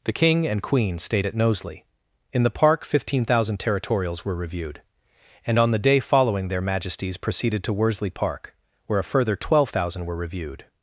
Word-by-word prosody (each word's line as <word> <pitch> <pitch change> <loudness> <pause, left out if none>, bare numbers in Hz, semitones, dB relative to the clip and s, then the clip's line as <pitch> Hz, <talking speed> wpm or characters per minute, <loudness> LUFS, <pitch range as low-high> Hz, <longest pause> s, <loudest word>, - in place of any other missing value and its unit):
The - - -2
King 165 0 +3
and 105 -1 -3
Queen 110 -10 0
stayed 100 +3 +1
at 100 - -4
Knowsley. 115 -3 -1 0.5
In 125 -2 +2
the 120 - +3
park 155 +1 +3
fifteen 135 -3 0
thousand 110 -4 +1
Territorials 95 -5 -2
were 95 - -3
reviewed; 85 -3 -7 0.7
and 115 0 +2
on 115 0 +4
the 110 - +2
day 135 +5 +4
following 115 -9 +2
their 90 -1 -3
Majesties 95 -1 -2
proceeded 105 0 0
to 110 - -1
Worsley 105 -1 0
Park, - - -6 0.3
where 105 -2 0
a - - -4
further 125 -7 +1
twelve 150 +2 +3
thousand 90 -3 -3
were 85 0 -6
reviewed. 85 -1 -8
105 Hz, 185 wpm, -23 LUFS, 95-120 Hz, 0.7 s, on